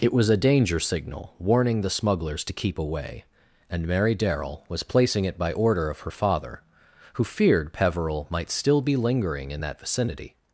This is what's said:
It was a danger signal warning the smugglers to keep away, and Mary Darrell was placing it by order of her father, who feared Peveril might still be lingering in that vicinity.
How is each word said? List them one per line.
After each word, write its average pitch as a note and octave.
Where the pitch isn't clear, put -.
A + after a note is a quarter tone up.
It A#2+
was A2+
a A2
danger G#2
signal D2+
warning A2+
the F#2+
smugglers D#2+
to -
keep -
away, D2+
and E2+
Mary G2
Darrell D2+
was E2+
placing A#2+
it F#2
by E2+
order F#2+
of -
her -
father, D#2
who A#2+
feared G#2
Peveril D#2+
might E2
still C#3+
be C#3
lingering G2+
in D2
that D2
vicinity. -